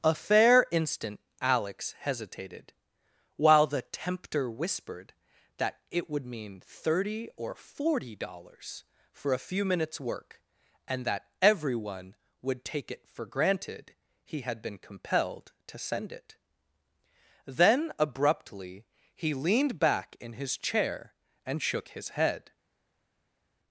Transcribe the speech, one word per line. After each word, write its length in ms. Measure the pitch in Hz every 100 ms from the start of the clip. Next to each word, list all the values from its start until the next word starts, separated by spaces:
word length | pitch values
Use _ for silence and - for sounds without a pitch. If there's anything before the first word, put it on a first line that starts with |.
A 120 | 160
fair 500 | 156 - 214 233 254 -
instant 480 | 170 160 - 107 104 _ _
Alex 500 | 131 123 101 98 -
hesitated, 800 | - - 120 104 - 95 90 - _ _ _ _ _ _
while 320 | - 151 156 151
the 160 | 135
tempter 680 | - - 185 185 - 151 127
whispered 640 | 113 180 - - 90 101 _ _ _ _ -
that 220 | 113 - _
it 180 | 170 -
would 160 | 147
mean 340 | 123 117 104 95
thirty 720 | - - 160 170 196 214 233
or 180 | - 113
forty 640 | - - - 302 285 127
dollars 680 | 104 101 90 90 - - - _ _ _
for 220 | - 143
a 120 | 127
few 200 | - 185
minutes' 340 | 196 180 156 -
work, 420 | 127 101 - - _ _ _ _ -
and 180 | 131
that 220 | 120 101 _ _
everyone 760 | 196 202 147 120 104 95 92 - _ _
would 220 | 127 123
take 300 | - 151 -
it 160 | 120 _
for 160 | -
granted 680 | 107 135 165 196 - 92 - _ _ _
he 180 | _ 151
had 180 | 123 117
been 180 | 107 101
compelled 720 | - 95 - 180 92 95 - _ -
to 100 | 123
send 360 | - 117 208
it. 240 | 101 - - _ _ _ _ _ _ _ _ _ _
Then 460 | - 127 180 262 320 -
abruptly 840 | 151 127 143 160 - 101 92 95 _ _ _
he 200 | _ 156
leaned 480 | 135 156 233 285 175
back 340 | 156 107 - -
in 140 | 117
his 220 | 110 139 -
chair 560 | - 220 131 87 - _ _ _
and 160 | - 151
shook 280 | - 113 -
his 220 | 104 -
head. 400 | - 156 90 - _ _ _ _ _ _ _ _ _ _ _ _